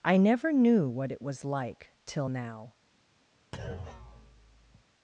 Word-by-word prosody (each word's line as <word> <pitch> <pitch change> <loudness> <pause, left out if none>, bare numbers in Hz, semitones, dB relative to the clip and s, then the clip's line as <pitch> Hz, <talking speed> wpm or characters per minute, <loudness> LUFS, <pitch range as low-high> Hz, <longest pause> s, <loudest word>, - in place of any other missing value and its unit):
I 180 +3 +5
never 235 +11 +5
knew 235 - +5
what 130 +2 -5
it - - -10
was 140 +1 -9
like 140 -4 -6 0.2
till 145 -4 -4
now. 120 -3 -8
140 Hz, 105 wpm, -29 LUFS, 125-205 Hz, 0.2 s, I